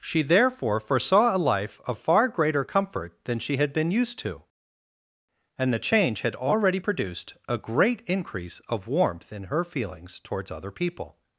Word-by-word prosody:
She 160 Hz, -1 st, +1 dB
therefore 170 Hz, -, +3 dB
foresaw 190 Hz, -, +4 dB
a 180 Hz, -4 st, +1 dB
life 100 Hz, -5 st, 0 dB
of 125 Hz, -3 st, -4 dB
far 200 Hz, +10 st, +5 dB
greater 155 Hz, -, +1 dB
comfort 135 Hz, -, -3 dB
than 120 Hz, -2 st, -3 dB
she 140 Hz, -, -1 dB
had 145 Hz, 0 st, +1 dB
been 160 Hz, +2 st, 0 dB
used 240 Hz, +3 st, +1 dB
to, -, -, -7 dB, 1.1 s
and 130 Hz, -2 st, +1 dB
the 115 Hz, -, -1 dB
change 190 Hz, -, +3 dB
had 120 Hz, -, -2 dB
already 190 Hz, -, +2 dB
produced 180 Hz, -, -4 dB
a -, -, 0 dB
great 225 Hz, -, +1 dB
increase 165 Hz, -, -4 dB
of 115 Hz, -2 st, -4 dB
warmth 125 Hz, -, 0 dB
in 100 Hz, -2 st, -9 dB
her 155 Hz, -, -1 dB
feelings 95 Hz, -, -7 dB
towards -, -, -7 dB
other 100 Hz, +1 st, -9 dB
people. 175 Hz, 0 st, -6 dB
145 Hz, 170 wpm, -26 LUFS, -, 1.1 s, far